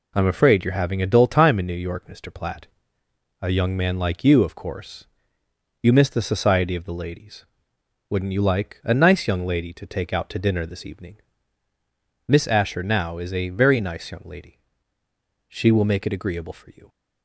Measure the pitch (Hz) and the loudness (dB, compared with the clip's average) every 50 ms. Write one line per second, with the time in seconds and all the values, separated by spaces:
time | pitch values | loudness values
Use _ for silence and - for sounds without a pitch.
0 | _ _ _ 101 95 95 87 - 147 139 110 95 - 92 92 95 90 87 98 95 | _ _ _ 0 2 2 2 4 6 6 6 4 2 -4 -4 -4 -4 -4 -2 -4
1 | 95 95 104 117 123 123 - 151 160 160 120 98 90 90 87 87 87 90 90 90 | -2 2 4 4 4 4 4 4 4 4 4 0 -2 -4 -6 -6 -6 -6 -6 -8
2 | _ - - - - 92 - - 85 87 87 - - _ _ _ _ _ _ _ | _ -14 -20 -16 -16 -16 -14 -10 -10 -10 -10 -10 -18 _ _ _ _ _ _ _
3 | _ _ _ _ _ _ _ _ 95 92 92 92 92 92 95 95 92 90 92 92 | _ _ _ _ _ _ _ _ -4 -2 0 0 0 -2 -2 -2 -2 -2 -2 -2
4 | 90 87 87 - - 135 151 127 95 78 - - - 87 - - - - - - | -2 -2 -4 2 4 6 6 6 4 2 -2 -10 -12 -10 -10 -10 -16 -18 -20 -20
5 | - _ _ _ _ _ _ _ _ _ _ _ _ _ _ _ - 117 123 139 | -20 _ _ _ _ _ _ _ _ _ _ _ _ _ _ _ 2 4 6 6
6 | 139 - - 123 104 - 107 - - 107 95 90 92 90 90 87 85 87 87 87 | 4 4 0 -4 -2 -2 -4 0 2 2 2 2 2 -2 -4 -6 -6 -8 -8 -8
7 | 85 85 85 - 104 104 - - _ _ _ _ _ _ _ _ _ _ _ _ | -8 -10 -10 -14 -18 -20 -20 -20 _ _ _ _ _ _ _ _ _ _ _ _
8 | _ _ 104 98 92 98 95 98 101 98 90 95 104 _ - _ _ - 117 131 | _ _ -4 -4 -2 -2 -2 0 2 2 2 0 -2 _ -12 _ _ -2 2 4
9 | 160 180 190 180 - - 98 90 90 90 87 87 85 85 85 - - - - 101 | 6 4 4 2 0 -2 -2 -2 -2 -2 -2 -4 -4 -6 -12 -14 -16 -8 -6 -6
10 | 90 - 95 87 - _ - 101 92 101 92 87 82 80 90 - - - 76 - | -4 -2 -4 -4 -4 _ -8 -2 -2 -2 -2 -2 -4 -6 -10 -14 -14 -16 -16 -16
11 | 92 82 - _ _ _ _ _ _ _ _ _ _ _ _ _ _ _ _ _ | -18 -20 -20 _ _ _ _ _ _ _ _ _ _ _ _ _ _ _ _ _
12 | _ _ _ _ _ - 131 151 - - 113 107 101 - - 95 90 98 110 101 | _ _ _ _ _ 2 2 2 4 2 2 2 2 0 -4 -6 -2 -2 -2 -2
13 | 85 85 85 85 87 90 95 92 90 90 90 101 127 139 139 120 101 90 82 80 | -2 -4 -8 -8 -8 -6 -4 -4 -4 -4 0 2 2 2 2 2 -2 -6 -8 -10
14 | - - - 82 82 85 85 82 - - _ _ _ _ _ _ _ _ _ _ | -12 -14 -16 -16 -16 -16 -16 -16 -18 -20 _ _ _ _ _ _ _ _ _ _
15 | _ _ _ _ _ _ _ _ _ _ - - - 113 110 110 104 104 104 98 | _ _ _ _ _ _ _ _ _ _ -12 0 2 4 4 4 2 2 0 -2
16 | - 104 98 95 - 101 85 85 82 80 - - - - _ - - _ _ _ | -2 -4 -6 -4 -6 -6 -6 -6 -10 -12 -16 -18 -20 -20 _ -20 -20 _ _ _
17 | _ _ _ _ | _ _ _ _